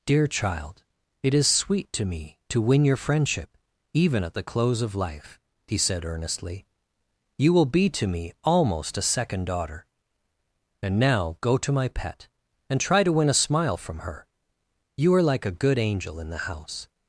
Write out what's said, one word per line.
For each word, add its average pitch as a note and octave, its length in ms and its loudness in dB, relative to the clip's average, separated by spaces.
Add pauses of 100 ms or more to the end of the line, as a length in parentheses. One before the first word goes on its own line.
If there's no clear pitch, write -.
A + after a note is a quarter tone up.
'Dear D3 180 4
child, D#2+ 580 -4 (380)
it C3+ 140 2
is D3 120 4
sweet - 460 0
to A2 120 -2
me D#2+ 420 -8
to A#2 140 0
win C3+ 240 6
your C3+ 100 4
friendship, C#3+ 600 -2 (340)
even D3 320 2
at A2+ 100 -8
the G2 100 -6
close A#2 360 0
of G#2+ 160 -4
life,' E2+ 420 -6 (300)
he G#2 80 -2
said F2 300 -2
earnestly. E2+ 580 -8 (720)
'You D3+ 140 4
will F3 140 6
be F3 240 2
to - 180 -4
me E2+ 240 -6 (100)
almost D3 540 0
a G2+ 60 -4
second G#2 420 -4
daughter. E2+ 420 -6 (960)
And G2 160 -2
now G#2+ 440 0
go B2 160 2
to - 140 -2
my C3 180 0
pet, - 380 -8 (420)
and C3+ 100 0
try G3 240 2
to F3+ 80 2
win D#3 160 4
a C#3 60 4
smile D3 420 0
from E2+ 240 -10
her. E2+ 260 -10 (720)
You F3 200 4
are F#3 60 4
like C#3 220 2
a F#2 160 -4
good C3+ 180 2
angel F#2 400 -2
in D#2+ 120 -8
the E2 180 -6
house.' - 420 -12 (200)